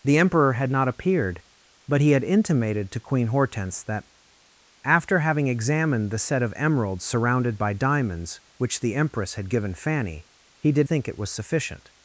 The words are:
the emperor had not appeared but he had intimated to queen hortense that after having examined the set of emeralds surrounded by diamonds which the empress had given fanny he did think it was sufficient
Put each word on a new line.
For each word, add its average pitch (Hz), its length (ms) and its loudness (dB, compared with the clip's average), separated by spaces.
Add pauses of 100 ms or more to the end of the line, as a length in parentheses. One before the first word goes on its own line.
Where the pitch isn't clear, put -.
the 143 140 4
emperor 160 360 4
had 127 180 -2
not 135 160 2
appeared 127 560 -2 (440)
but 143 140 2
he 147 100 6
had 139 120 4
intimated 117 680 0
to - 80 -6
queen 123 280 0
hortense 113 560 -2
that 107 220 -6 (800)
after 170 360 2
having 151 280 2
examined 123 640 0
the 110 80 -4
set 127 240 0
of 113 140 -2
emeralds 117 480 0
surrounded 120 540 0
by 104 160 0
diamonds 104 680 -2 (160)
which - 220 -2
the 113 160 -2
empress 131 400 -2
had 95 140 -8
given 101 260 -2
fanny 107 520 -4 (320)
he 151 120 2
did 143 180 2
think 139 240 -2
it - 100 -10
was 101 140 -6
sufficient - 600 -6 (140)